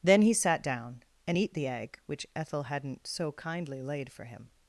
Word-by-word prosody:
Then 195 +3 +10
he 220 +2 +8
sat 180 -7 +5
down 120 -2 -4 0.2
and 170 0 +2
eat 195 +1 +2
the 150 -5 -1
egg 120 -3 -6
which 145 - -6
Ethel 155 -2 -3
hadn't 140 -1 -6
so 160 -4 -2
kindly 165 -4 -6
laid 135 -1 -5
for - - -14
him. 120 0 -16
145 Hz, 205 wpm, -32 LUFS, 130-170 Hz, 0.2 s, Then